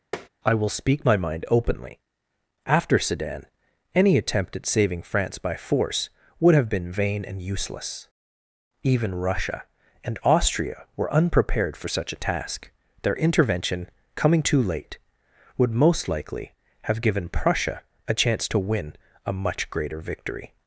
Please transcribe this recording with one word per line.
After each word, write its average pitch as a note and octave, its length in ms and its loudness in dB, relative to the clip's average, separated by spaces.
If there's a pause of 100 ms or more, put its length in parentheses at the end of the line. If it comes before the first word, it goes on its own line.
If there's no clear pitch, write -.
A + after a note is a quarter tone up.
(440)
I A2+ 100 4
will G#2+ 140 0
speak - 380 0
my A2 140 4
mind E2 320 -4
openly. B1 500 0 (640)
After C#3+ 340 2
Sedan, D2+ 440 -4 (520)
any F#3+ 220 6
attempt G2 400 -2
at - 80 -8
saving F2+ 380 0
France - 340 -4
by F2 180 -4
force - 540 -2 (300)
would E3 160 6
have B2+ 140 4
been F2+ 220 -2
vain G2+ 360 -2
and F#2+ 160 -8
useless. - 680 -6 (720)
Even A#2 320 0
Russia F#2 500 -2 (380)
and A2+ 200 -4
Austria B2+ 640 0 (120)
were G2+ 160 -2
unprepared B2 640 2
for - 120 -8
such - 260 -6
a - 80 -12
task. - 480 -6 (320)
Their G2+ 140 0
intervention, G2 720 0 (240)
coming D#3 280 4
too C#3 200 2
late, E2+ 340 -4 (640)
would B2 140 4
most C#3+ 360 2
likely D2 460 -6 (280)
have A2+ 200 -2
given F#2+ 260 0
Prussia - 540 0 (260)
a A#2 60 0
chance A2+ 380 0
to G#2+ 100 2
win F#2+ 340 -4 (320)
a G2 80 -2
much F#2+ 380 -4
greater D#2 260 -4
victory. D#2+ 540 -8 (140)